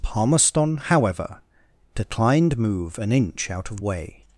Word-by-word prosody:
Palmerston, 155 +6 +3
however, 145 - -1 0.5
declined 145 +7 +1
move 95 -7 -4
an 110 -1 -4
inch 120 -10 -1
out 95 +2 -9
of 105 - -11
way. 100 -5 -8
110 Hz, 125 wpm, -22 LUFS, 95-150 Hz, 0.5 s, Palmerston